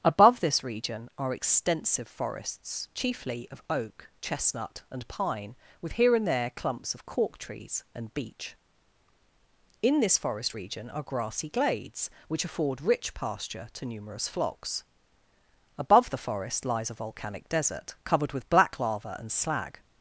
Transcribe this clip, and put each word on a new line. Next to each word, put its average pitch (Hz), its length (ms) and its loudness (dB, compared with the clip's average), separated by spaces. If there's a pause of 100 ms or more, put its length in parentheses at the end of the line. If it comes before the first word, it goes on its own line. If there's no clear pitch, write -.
Above 208 360 8
this - 240 2
region 117 460 -6 (100)
are 131 120 -2
extensive - 760 0
forests, - 880 -6
chiefly 123 560 -4
of - 180 -14
oak, 123 400 -4 (100)
chestnut, - 600 -4 (100)
and 123 160 -8
pine, 117 480 -4 (240)
with 170 120 -6
here 240 240 6
and 220 120 0
there 127 220 2
clumps - 460 -4
of - 100 -16
cork - 320 0
trees - 460 -8 (100)
and 113 220 -8
beech. - 400 -8 (1300)
In 285 160 4
this 208 180 4
forest 113 380 -2
region 107 360 -8
are 151 140 -6
grassy 120 460 -4
glades, 208 600 -2 (180)
which 160 180 -2
afford 139 380 0
rich - 320 0
pasture 107 580 -6
to - 140 -10
numerous 104 420 -6
flocks. - 540 -4 (960)
Above 208 320 8
the 117 80 -2
forest 104 480 -4
lies 113 240 -2
a 113 40 -8
volcanic 107 540 -8
desert, - 460 -2 (100)
covered 147 280 2
with 131 180 -6
black 170 280 6
lava 110 400 -2
and 113 120 -8
slag. - 480 -2 (220)